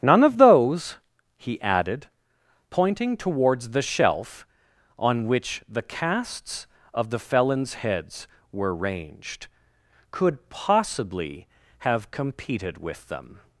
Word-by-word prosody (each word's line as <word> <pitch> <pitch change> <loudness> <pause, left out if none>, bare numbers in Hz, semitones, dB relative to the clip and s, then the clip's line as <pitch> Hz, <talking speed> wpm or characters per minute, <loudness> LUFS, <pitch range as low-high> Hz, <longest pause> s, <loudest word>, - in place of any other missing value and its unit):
None 260 - +8
of 295 -6 +6
those," 170 - +7 0.4
he - - -8
added, - - -1 0.6
pointing 205 +7 0
towards 130 - 0
the 140 +5 0
shelf 130 - 0 0.5
on 120 -1 0
which 125 0 -2
the - - -5
casts 205 +9 -5 0.3
of 115 -1 -3
the 120 0 -4
felons' 130 +3 0
heads - - -5 0.2
were 100 -1 -3
ranged, 90 -3 -8 0.6
"could 175 -8 -1
possibly 95 - -1 0.3
have 115 -4 -1
competed 125 - -6
with - - -11
them." - - -12
130 Hz, 110 wpm, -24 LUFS, 110-180 Hz, 0.6 s, None